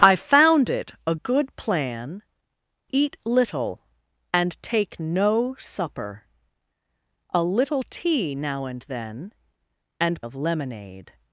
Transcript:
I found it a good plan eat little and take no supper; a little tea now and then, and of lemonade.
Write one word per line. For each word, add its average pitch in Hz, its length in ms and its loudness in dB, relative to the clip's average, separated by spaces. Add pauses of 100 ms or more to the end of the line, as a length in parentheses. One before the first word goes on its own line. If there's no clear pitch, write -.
I 190 120 8
found 294 540 6
it 120 240 -4 (120)
a 165 100 2
good 262 440 -2
plan 139 680 -2 (680)
eat 277 360 0
little 220 560 0 (500)
and 175 300 0
take - 360 -2
no 208 640 0
supper; 110 640 -8 (1080)
a 170 100 4
little 247 460 0
tea 233 440 -2
now 139 320 -4
and 123 220 -8
then, 123 460 -8 (680)
and 170 240 0
of 117 140 -12
lemonade. 123 760 -4 (200)